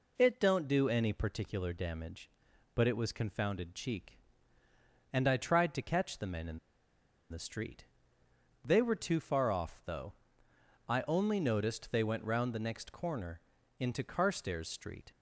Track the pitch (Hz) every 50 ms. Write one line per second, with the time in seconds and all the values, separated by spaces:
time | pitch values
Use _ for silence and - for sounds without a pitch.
0 | _ _ _ - 247 247 - _ - 190 190 185 151 127 139 139 139 120 117 117
1 | 113 107 98 - - 104 - - 104 - - 98 90 87 85 90 92 85 82 80
2 | 82 85 87 - - _ _ _ _ _ _ _ _ _ _ - 117 123 113 113
3 | 117 107 - - 113 101 - - 104 101 98 90 87 87 90 - - 131 113 90
4 | - - - - _ _ _ _ _ _ _ _ _ _ _ _ _ _ _ _
5 | _ _ - 131 131 135 131 120 - - 170 170 175 165 - 143 - - 165 175
6 | - - - - 107 95 87 82 82 82 80 80 _ _ _ _ _ _ _ _
7 | _ _ _ _ _ _ 82 80 - - - 110 113 - - - - _ _ _
8 | _ _ _ _ _ _ _ _ _ _ _ _ - 120 160 214 247 233 220 -
9 | - - 165 160 - - 143 135 131 117 98 90 82 - - - _ - 82 71
10 | 65 95 - _ _ _ _ _ _ _ _ _ _ _ _ _ _ - 117 127
11 | - - 160 180 202 214 214 202 165 123 110 104 101 110 113 - - - - 113
12 | 110 107 110 - - 107 113 120 120 127 113 110 110 113 110 - - - - -
13 | - 170 156 120 90 85 85 - _ _ _ _ _ _ _ _ 131 123 113 -
14 | 123 - - - 180 202 185 - - 98 87 82 82 - - - - 95 90 -
15 | - - _ _